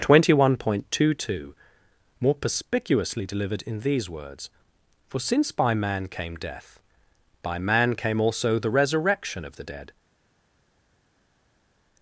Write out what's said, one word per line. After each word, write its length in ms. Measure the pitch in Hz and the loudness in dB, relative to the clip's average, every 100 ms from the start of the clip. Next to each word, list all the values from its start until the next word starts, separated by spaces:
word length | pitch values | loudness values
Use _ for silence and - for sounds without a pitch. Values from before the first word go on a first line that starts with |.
Twenty 380 | - 147 165 147 | 8 8 8 6
one 180 | 135 131 | 6 4
point 320 | - 101 - | 0 -2 -4
two 240 | - 151 | 0 0
two) 400 | 147 - 90 71 - - _ _ _ _ _ | 0 -4 -6 -8 -18 -20 _ _ _ _ _
more 140 | 123 | 0
perspicuously 920 | 143 117 - - 247 - 131 85 - 98 | 0 -4 -4 -4 -4 2 0 0 -6 -6
delivered 340 | 101 98 101 | -4 -4 -6
in 200 | - 107 | -6 -6
these 280 | 127 139 92 | -2 -2 -4
words, 400 | 78 71 69 - _ _ _ _ _ _ | -10 -12 -14 -16 _ _ _ _ _ _
"For 120 | 131 | -6
since 320 | - 262 294 | 0 0 0
by 240 | - 127 | 2 2
man 320 | 110 101 98 95 | 2 0 -4 -6
came 280 | - 85 82 | -8 -8 -8
death, 420 | 85 65 - - _ _ _ _ _ _ | -10 -10 -18 -20 _ _ _ _ _ _
by 160 | - 87 | -8 -4
man 360 | 95 113 120 | 2 4 2
came 240 | 113 110 110 | 0 -2 2
also 380 | 110 - 117 113 | 0 0 0 0
the 140 | 110 | 2
resurrection 720 | 127 139 156 175 196 - - | 2 2 0 0 -2 -4 -10
of 120 | 73 - | -10 -12
the 60 | |
dead. 300 | - 71 69 _ _ _ _ _ _ _ _ _ _ _ _ _ _ _ _ _ _ _ _ _ | -12 -12 -16 _ _ _ _ _ _ _ _ _ _ _ _ _ _ _ _ _ _ _ _ _